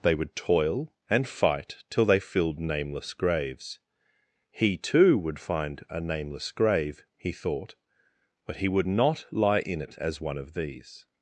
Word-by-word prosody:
They - - +4
would - - -5
toil 125 - +1 0.2
and 120 +5 +3
fight - - 0
till 115 - +3
they 95 - +6
filled 80 -5 -1
nameless 75 -3 -4
graves. 70 -8 -2 0.7
He, 105 -5 +1
too, - - +7
would 80 -3 -4
find 75 -3 -4
a 85 - -5
nameless 75 -3 -5
grave, 80 -10 +1
he - - -4
thought, - - -5 0.7
but - - -8
he 95 - 0
would 95 0 +1
not 125 +12 +2
lie 105 -1 +4
in 85 -5 -5
it 75 - -9
as 80 -2 -4
one 75 -3 -5
of 70 +3 -10
these. 70 -7 -8
80 Hz, 160 wpm, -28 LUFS, 75-100 Hz, 0.7 s, too